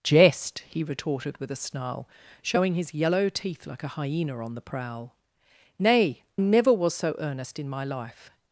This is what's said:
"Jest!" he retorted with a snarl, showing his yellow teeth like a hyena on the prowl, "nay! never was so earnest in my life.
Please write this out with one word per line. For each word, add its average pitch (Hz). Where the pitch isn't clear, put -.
"Jest!" -
he 160
retorted 143
with 131
a -
snarl, -
showing 185
his 170
yellow 175
teeth 190
like 143
a 147
hyena 143
on 117
the 117
prowl, 123
"nay! 208
never 226
was 175
so 160
earnest 135
in 143
my 135
life. 127